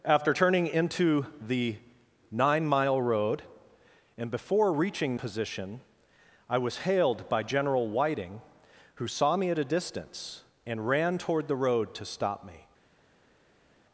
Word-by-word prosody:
After 150 0 +4
turning 180 +2 +4
into 160 -2 +2
the 120 -1 -2 0.5
Nine 145 +7 +3
mile 135 -2 +3
road, 110 -3 +1 0.7
and 115 0 -6
before 195 - +2
reaching 155 -4 0
position, 110 -1 -6 0.7
I 125 - +1
was 120 -1 -2
hailed 180 - +1
by 110 - +1
General 130 -1 +1
Whiting, 110 - -1 0.6
who 120 - -6
saw 145 +7 +2
me 185 -1 0
at 170 - 0
a 150 - +2
distance, 170 +5 -5 0.2
and 115 -1 -5
ran 165 +6 +2
toward 160 -3 -2
the 145 - 0
road 120 -6 +1
to - - -9
stop - - -4
me. - - -20
140 Hz, 135 wpm, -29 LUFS, 120-160 Hz, 0.7 s, After